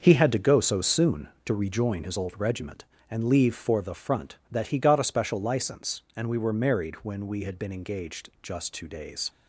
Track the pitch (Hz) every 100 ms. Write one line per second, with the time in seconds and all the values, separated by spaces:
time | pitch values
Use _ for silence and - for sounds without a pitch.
0 | - 143 147 110 135 139 - 98 - -
1 | 165 76 - _ - 104 101 101 120 92
2 | 92 95 90 98 104 120 73 - - _
3 | _ 113 117 139 123 - - 110 95 87
4 | - 127 67 - _ - - 143 147 147
5 | - 123 110 107 107 131 - - - -
6 | _ - 113 117 110 107 131 110 80 -
7 | 107 101 101 104 98 90 101 95 90 101
8 | 85 - - _ - 87 - - 80 80
9 | 73 73 - _